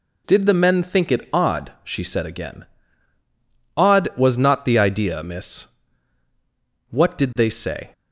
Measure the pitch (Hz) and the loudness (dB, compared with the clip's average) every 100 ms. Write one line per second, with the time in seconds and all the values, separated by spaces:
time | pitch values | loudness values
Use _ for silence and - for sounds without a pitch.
0 | _ _ - 202 196 180 180 185 175 190 | _ _ 0 2 2 4 2 2 0 -2
1 | 175 120 - 165 156 78 71 _ - - | 0 -2 -2 -2 0 -2 -8 _ -12 -8
2 | 90 92 82 82 78 - - _ _ _ | -4 -4 -6 -10 -12 -14 -20 _ _ _
3 | _ _ _ _ _ _ _ - 196 196 | _ _ _ _ _ _ _ 0 4 4
4 | 170 - 131 120 139 139 - 113 101 98 | 0 0 2 4 0 0 2 2 2 0
5 | 101 80 85 87 - - - _ _ _ | -4 -4 -8 -10 -10 -10 -14 _ _ _
6 | _ _ _ _ _ _ _ _ _ 117 | _ _ _ _ _ _ _ _ _ 0
7 | 175 - 135 120 113 - - 73 - _ | 0 0 -2 0 0 0 -6 -8 -12 _
8 | _ | _